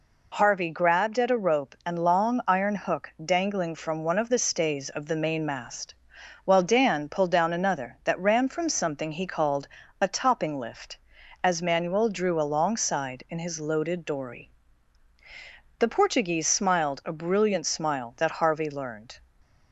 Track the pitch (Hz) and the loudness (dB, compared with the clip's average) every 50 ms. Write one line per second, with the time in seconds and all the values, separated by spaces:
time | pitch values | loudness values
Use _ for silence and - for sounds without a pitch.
0 | _ _ _ _ _ _ - - 208 208 202 180 180 165 151 - 175 170 170 180 | _ _ _ _ _ _ 0 4 4 4 4 2 -2 -4 -2 2 4 4 4 4
1 | 202 226 214 247 240 233 254 233 196 175 156 147 139 - - _ _ 175 175 170 | 2 0 0 0 0 2 0 0 2 2 2 2 0 -6 -14 _ _ -4 -2 2
2 | 170 175 175 190 214 233 247 247 - - 185 190 196 208 208 185 - - 170 139 | 4 4 4 4 4 2 0 0 2 2 2 2 2 0 -2 -4 -2 -4 -4 -4
3 | - - _ - 160 156 185 180 190 202 202 196 175 165 160 - - 165 160 160 | -4 -14 _ -14 -2 0 2 2 2 0 -2 -2 -4 -4 -6 -6 -4 -4 -4 -2
4 | 156 165 175 202 233 233 247 240 - - - - 165 156 147 139 135 - - 151 | -2 0 0 0 0 0 0 0 0 -2 0 0 0 0 0 -4 -6 -8 -8 -8
5 | 151 151 165 156 156 160 160 160 156 151 143 127 117 - - - - - - _ | -4 -4 -2 -2 0 -2 -2 -2 -2 -4 -4 -6 -8 -12 -14 -14 -14 -16 -16 _
6 | _ _ - - - - - - _ - 190 190 180 165 220 247 269 233 165 147 | _ _ -20 -20 -20 -20 -20 -8 _ 6 6 6 6 6 4 6 6 4 4 2
7 | 147 143 - - 190 175 180 175 165 165 170 170 185 196 185 143 120 123 - _ | -2 -4 0 0 2 4 4 2 4 2 0 0 0 0 0 -2 -6 -10 -12 _
8 | _ 156 156 - 180 208 214 240 262 262 - 339 339 311 - - 180 165 147 - | _ 0 0 2 2 2 2 2 2 0 -2 -4 -4 -2 -2 -2 -2 -2 -2 -4
9 | 156 160 151 165 190 185 - - 156 147 143 143 139 - - - - - _ _ | -6 -6 -4 -6 -6 -6 -2 0 0 0 0 -2 -4 -8 -20 -20 -20 -20 _ _
10 | 202 190 - - - 262 233 - 175 156 147 139 120 113 123 - - - - _ | -2 -2 -2 0 2 2 2 2 -2 -4 -4 -6 -8 -10 -12 -14 -16 -18 -18 _
11 | _ _ - - - - - _ - 185 180 165 175 175 170 170 170 175 180 208 | _ _ -20 -20 -20 -20 -8 _ 0 0 0 2 0 0 0 0 0 0 0 2
12 | 226 233 190 175 180 180 170 160 151 147 147 151 165 190 233 - - - 175 147 | 0 0 0 -2 -2 0 2 0 0 0 2 2 2 2 0 -2 -2 -2 -2 -2
13 | 139 131 127 127 - _ 180 165 165 175 160 156 151 151 156 156 156 160 175 175 | -2 -4 -8 -12 -12 _ -8 -8 -6 -8 -8 -6 -4 -2 -2 0 0 -2 -4 -6
14 | 156 - 151 139 131 123 120 - - _ - _ _ _ _ _ _ _ _ _ | -4 -6 -6 -6 -6 -10 -12 -16 -20 _ -20 _ _ _ _ _ _ _ _ _
15 | _ _ _ _ _ - - - - - - - _ _ _ _ 233 226 - - | _ _ _ _ _ -20 -20 -20 -20 -20 -20 -20 _ _ _ _ -2 0 2 2
16 | 403 392 - 277 208 175 170 160 151 - - - 202 185 180 175 156 143 139 - | 2 2 2 0 0 0 -2 -2 0 0 -2 0 2 2 2 2 2 0 -4 -6
17 | _ - 160 151 165 170 190 202 214 214 196 170 147 - - - 165 156 143 135 | _ -10 -10 -6 -2 0 2 2 2 2 0 -2 -2 -4 -6 -2 -2 -2 -2 -2
18 | 123 117 - - 160 156 - - 165 160 156 147 160 151 143 139 135 123 113 104 | -6 -10 -4 -2 -2 -2 0 0 0 0 2 0 -4 -6 -6 -6 -8 -8 -10 -12
19 | 113 - - - - _ _ _ _ _ _ _ _ _ | -16 -18 -20 -20 -20 _ _ _ _ _ _ _ _ _